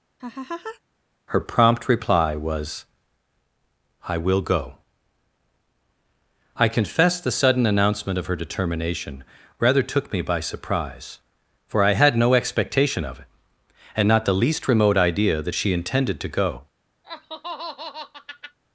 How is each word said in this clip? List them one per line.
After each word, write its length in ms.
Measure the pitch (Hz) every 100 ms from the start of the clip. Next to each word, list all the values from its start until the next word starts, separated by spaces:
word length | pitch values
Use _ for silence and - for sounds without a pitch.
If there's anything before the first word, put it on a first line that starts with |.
| _ _ 247 269 262 339 440 466 _ _ _ _ _
"Her 120 | 98
prompt 460 | - - 117 113 -
reply 480 | 117 - 90 80
was, 500 | 76 78 78 76 - - _ _ _ _ _ _ _ _ _ _ _ -
'I 100 | 85
will 240 | 87 95
go.' 380 | 92 87 67 - _ _ _ _ _ _ _ _ _ _ _ _ _ _ _ _ _
"I 120 | - 113
confess 520 | - 104 - 175 180
the 100 | -
sudden 360 | - 131 123 113
announcement 500 | 101 101 101 - 92
of 80 |
her 100 | 87
determination 880 | 87 80 - 90 82 85 87 - 69 - - - _
rather 240 | 120 135
took 280 | - 143 -
me 120 | 95
by 160 | 85 85
surprise, 800 | - - - 95 73 - - - _ _ _ _ _
for 160 | 110
I 100 | 101
had 240 | 98 147 117
no 160 | 120
expectation 720 | 127 - - 98 - 143 -
of 140 | 71 69
it, 80 | - _ _ _ _ _ -
and 140 | - 104
not 160 | 110
the 80 | 104
least 340 | 95 127 160 -
remote 300 | 113 104 95
idea 460 | 90 85 104 78
that 120 | 78
she 200 | - 101
intended 480 | 87 85 131 123 82
to 80 | 87
go. 340 | 101 92 64 - _ _ _ - 320 _ 311 349 311 330 269 311 277 294 285 - 285 285 _ _